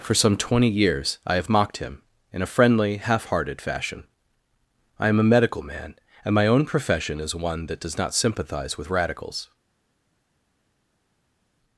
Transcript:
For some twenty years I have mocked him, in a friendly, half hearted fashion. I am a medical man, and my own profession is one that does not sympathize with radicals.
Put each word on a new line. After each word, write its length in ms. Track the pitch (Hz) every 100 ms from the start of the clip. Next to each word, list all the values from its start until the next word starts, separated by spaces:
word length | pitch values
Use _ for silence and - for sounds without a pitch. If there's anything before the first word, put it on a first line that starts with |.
For 140 | -
some 200 | 110 110
twenty 340 | 101 - 120 120
years 500 | 104 98 69 69 - -
I 80 |
have 120 | 90 87
mocked 300 | 107 101 -
him, 240 | 69 67 _ _ _
in 80 | 92
a 60 | 92
friendly, 500 | - 120 113 104 104
half 280 | 110 113
hearted 360 | - 90 73 69
fashion. 420 | - 65 - - - _ _ _ _ _ _ _ _ -
I 100 | 107
am 100 | 107
a 100 | 110
medical 320 | 120 117 -
man, 320 | 73 - 78 - _ _
and 80 | 101
my 140 | 104 104
own 180 | 123
profession 540 | 151 151 135 82 - 76
is 160 | 78
one 320 | 82 85 82 80
that 120 | -
does 200 | 85 -
not 160 | 87
sympathize 640 | - 120 107 78 76 67 -
with 100 | 78
radicals. 600 | 92 82 76 - - - _ _ _ _ _ _ _ _ _ _ _ _ _ _ _ _ _ _ _ _ _ _